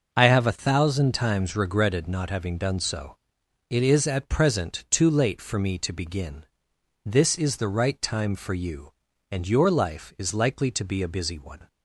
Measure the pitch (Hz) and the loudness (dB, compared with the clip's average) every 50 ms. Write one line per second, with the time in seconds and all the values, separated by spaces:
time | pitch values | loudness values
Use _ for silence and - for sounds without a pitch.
0 | _ _ _ - 123 123 127 131 117 117 101 - - 135 135 139 156 156 131 139 | _ _ _ 4 6 6 6 6 4 2 -2 0 -2 0 2 4 2 2 2 2
1 | 143 131 117 - 123 113 104 95 95 87 - 107 101 87 92 104 107 101 90 87 | 2 2 2 0 0 0 0 0 0 -2 -2 -2 -2 0 2 2 2 2 0 -2
2 | 78 82 92 92 92 - 98 92 87 90 85 85 98 95 95 95 - - - 78 | -4 -4 -4 -4 -4 -4 -6 -6 -4 -4 -4 -2 -2 -2 -2 -2 -4 -4 -6 -8
3 | 69 67 - _ _ _ _ _ _ _ _ _ _ _ 117 120 127 131 143 151 | -12 -14 -20 _ _ _ _ _ _ _ _ _ _ _ -2 0 4 4 4 4
4 | 143 156 135 139 - _ - - 156 147 113 98 85 90 - - - _ - - | 2 0 -2 -4 -4 _ 0 2 4 4 4 0 -4 -6 -8 -12 -4 _ 2 4
5 | 160 165 151 147 135 104 - - - - - 104 98 98 92 85 - - 87 85 | 4 4 4 4 2 2 -2 -4 -8 -6 -4 -2 0 -2 -2 -4 -6 -8 -8 -8
6 | 90 82 90 98 90 78 73 76 - _ _ _ _ _ _ _ _ _ _ _ | -8 -6 -6 -6 -6 -6 -10 -14 -18 _ _ _ _ _ _ _ _ _ _ _
7 | _ 107 101 135 165 - - - 156 143 120 - 117 101 95 110 117 139 139 _ | _ 2 2 2 4 4 0 -2 -2 -2 -2 -2 -4 -2 0 0 0 -2 -2 _
8 | - - 113 110 107 104 98 - - - 95 90 90 87 78 71 71 - _ _ | -6 -4 -2 -2 -2 -2 -4 -4 -4 -6 -4 -4 -4 -6 -8 -10 -14 -20 _ _
9 | _ _ _ _ _ _ 101 92 87 95 110 131 165 196 180 143 98 85 78 73 | _ _ _ _ _ _ -6 -6 0 2 4 4 4 4 4 2 0 0 -4 -10
10 | - - _ - 98 - - 107 113 131 - - 143 127 - - 107 90 95 98 | -16 -18 _ -8 -8 -4 -2 0 0 0 0 0 -4 -2 -2 -4 -6 -4 -2 -2
11 | 92 85 85 92 85 80 85 76 71 71 73 - - _ _ _ | -2 -2 -4 -4 -4 -6 -8 -10 -12 -16 -18 -20 -20 _ _ _